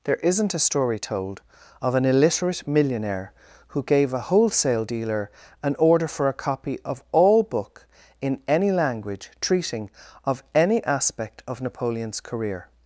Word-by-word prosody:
There 140 - +1
isn't 185 +2 +2
a - - -2
story 130 -6 +2
told 95 -1 -6 0.4
of 125 0 -1
an 130 0 +3
illiterate 160 +7 +3
millionaire 115 -10 0 0.4
who 140 - -4
gave 140 -2 +3
a 130 - -2
wholesale 155 - +3
dealer 110 -2 -4 0.3
an 140 -1 0
order 165 +1 +5
for 140 -2 -1
a 135 - -2
copy 135 -1 -5
of 135 - -7
all 200 +7 +7
book 210 - -7 0.3
in 135 0 -3
any 170 +8 +3
language 115 - -2
treating 145 - -1 0.4
of 135 -1 -2
any 205 +9 +4
aspect 130 -6 -1
of 130 0 -8
Napoleon's 115 -3 -4
career. 105 -6 -7
135 Hz, 150 wpm, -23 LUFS, 115-160 Hz, 0.4 s, all